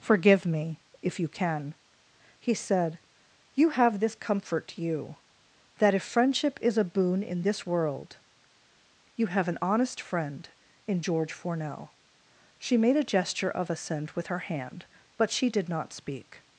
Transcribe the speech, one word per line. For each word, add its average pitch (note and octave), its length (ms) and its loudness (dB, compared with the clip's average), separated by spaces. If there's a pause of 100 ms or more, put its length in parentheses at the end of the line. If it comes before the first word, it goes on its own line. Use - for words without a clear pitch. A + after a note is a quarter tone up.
Forgive G3 440 6
me, D#3+ 320 -2 (240)
if - 180 -4
you E3 80 0
can," D3+ 480 -4 (640)
he A#3+ 140 -2
said." E3+ 460 0 (560)
You D#4 140 6
have A#3+ 300 4
this G#3+ 160 0
comfort - 600 -4
you, D#3+ 400 -4 (600)
that G#3 160 4
if G3 100 0
friendship C4+ 580 0
is A3 160 2
a A3 60 2
boon F#3 400 0
in F3+ 200 -4
this G3 260 -2
world D#3 500 -2 (1000)
you A3+ 120 0
have F3+ 220 0
an E3+ 140 -4
honest A3 380 0
friend D3 480 -4 (380)
in F#3 160 0
George D#3+ 320 -2
Fournel." D#3 600 -8 (680)
She - 180 2
made A#3 200 6
a D4 80 2
gesture F#3 460 0
of F3 200 -4
assent D#3 460 -6
with E3+ 100 -6
her F3+ 140 -4
hand, D3 460 -8 (300)
but A3 140 2
she - 180 0
did F#3+ 200 -2
not D#3+ 240 -4
speak. - 500 -12 (160)